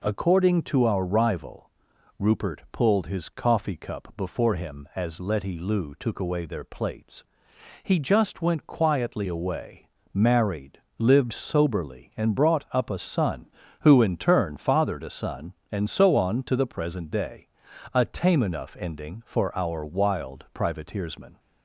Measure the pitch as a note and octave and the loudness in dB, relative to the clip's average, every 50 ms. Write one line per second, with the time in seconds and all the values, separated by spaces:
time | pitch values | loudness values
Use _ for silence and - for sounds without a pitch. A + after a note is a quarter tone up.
0 | - G#2+ G#2 - - E3+ F#3 F#3+ F3+ F3+ F3+ F3 - - - C3 A#2+ A2+ G#2 F#2+ | -2 -2 -4 0 2 4 4 6 4 4 4 2 0 2 2 4 4 4 2 0
1 | F#2 F2+ F#2+ A2 A#2 A#2 G2 E2 - B1+ G#1+ - _ _ _ _ _ _ _ _ | 0 2 2 2 4 2 0 -2 -6 -12 -14 -16 _ _ _ _ _ _ _ _
2 | _ _ _ _ F#2+ G#2 A2+ - - F#2 D#2+ - - - - - B2 A2+ G#2 G2 | _ _ _ _ 2 2 2 2 0 -6 -6 -6 -12 -18 -4 0 2 2 2 2
3 | D#2+ D#2+ G2 F#2 - - _ - - A#2+ A#2+ G#2+ - - F2+ - - - E2+ C#2+ | 0 -4 -6 -6 -8 -10 _ -2 0 2 2 2 0 -6 -8 -8 -8 -10 -10 -10
4 | _ - - - G2 F2+ - - A#2+ A#2 G2+ E2 F2 D2+ C#2+ C#2+ C#2+ - _ F#2 | _ -14 -8 -8 -8 -6 -2 0 0 0 0 -2 -4 -8 -8 -12 -14 -10 _ -6
5 | F2+ E2+ D#2+ - F2+ G2 G#2+ G#2 - G2 F2+ E2 E2+ G2 A2 G2+ E2 D2 C#2+ _ | -6 -6 -6 -8 -4 -2 -2 -2 -2 -4 -6 -6 -4 -2 -2 -2 -2 -4 -10 _
6 | - A#2 G2 - G2 F2 F2 F2 E2+ D#2+ E2+ D2+ C#2+ _ - - A2+ F#2 C#2+ - | -6 -6 -4 -4 -4 -4 -4 -4 -6 -6 -8 -10 -10 _ -8 -6 -6 -6 -6 -10
7 | - _ - - _ _ _ _ _ _ _ - - - - - _ - F#3+ E3 | -18 _ -20 -20 _ _ _ _ _ _ _ -20 -20 -20 -20 -18 _ 0 0 0
8 | C#3 - G3 A3 G#3+ - - - D#3+ E3+ E3+ D3+ _ - - - E3 D#3 D3+ C3+ | 2 2 4 2 2 0 -2 -2 -2 0 0 -2 _ -12 -4 0 0 2 2 0
9 | A#2+ A#2 - G#2+ G2+ F2+ F2 E2 E2+ F#2 E2+ C#2 A1+ G#1 - - _ _ _ _ | -2 -2 -2 -4 -2 -2 -2 -2 -2 -2 -4 -4 -8 -12 -18 -20 _ _ _ _
10 | _ _ - G2 G#2+ A#2+ B2 A#2+ A2 G#2 F2 D2 C2+ C2+ - _ _ _ _ - | _ _ 2 4 4 6 6 4 4 2 0 -4 -8 -16 -20 _ _ _ _ 0
11 | A2+ A#2+ C3+ C#3+ B2+ A#2+ - - - - - D3 D3+ C#3+ A2+ F#2+ D#2+ C#2 B1+ B1+ | 4 6 6 6 6 2 -6 -10 -10 -2 2 2 2 2 2 -2 -4 -4 -10 -16
12 | - _ _ - A2 A2+ G#2 A#2 C#3+ D#3+ E3+ D3 - _ - B2+ B2+ - G#2 F2+ | -18 _ _ -2 0 0 2 2 2 2 2 0 -4 _ -2 -2 -2 -2 -6 -6
13 | - - - - D#3 B2 D2 B1+ B1 _ _ _ - - _ _ - D3+ C#3+ B2+ | -6 -6 -2 -2 0 0 -2 -6 -12 _ _ _ -20 -20 _ _ 6 8 8 8
14 | A#2 F#2+ F2+ - - - F3+ D3 G2+ D#2 D2+ - - - C3+ D#3 D#3 G#2+ E2+ C#2+ | 6 4 2 0 2 2 4 4 2 0 -4 -4 -2 0 2 2 0 -2 -4 -6
15 | D2+ D2+ - - - F2+ C#2+ C2 D2 - - _ _ _ - G2+ G#2 G#2 - - | -8 -10 -8 -6 -6 -6 -6 -8 -12 -14 -14 _ _ _ -4 -4 -2 -2 2 4
16 | G3 F#3+ D3+ A2+ F#2 F2+ G2+ B2+ C3 - C3 B2 C3 - - - E2 F2 E2 F2+ | 4 4 4 2 2 0 -2 -4 -2 -2 -2 -2 -2 -4 -4 -6 -6 -6 -6 -8
17 | E2+ D#2 F2 G#2+ F2+ C#2 - - _ _ _ _ _ - - - - - - B2+ | -8 -4 -4 -4 -4 -4 -8 -16 _ _ _ _ _ -20 -20 -20 -20 -2 0 0
18 | B2 - - - - F#3 F3+ D3 A2+ F#2 E2 D2 C2+ - - C3 G2+ E2+ D#2+ D2 | 0 0 -2 0 2 2 4 4 2 0 -2 -4 -8 -10 -10 -8 -6 -6 -6 -6
19 | D2+ D2+ F2+ A2+ - _ - B2 G2+ F#2 - F#2 F#2 E2+ E2 D#2+ D2+ D2+ D#2+ F#2+ | -10 -10 -10 -12 -16 _ -2 -2 -2 0 -2 -2 -4 -2 -4 -6 -8 -6 -2 0
20 | G2+ G2+ G2 E2+ C#2 C2 C2+ D2 - _ _ - G#2+ E2+ E2+ F2+ F2 - - G2+ | 0 2 0 -2 -6 -8 -12 -16 -20 _ _ -2 -2 -2 -2 -4 -10 -8 -6 -6
21 | F2+ D#2+ - - - - - _ _ _ _ _ | -6 -6 -8 -12 -16 -20 -20 _ _ _ _ _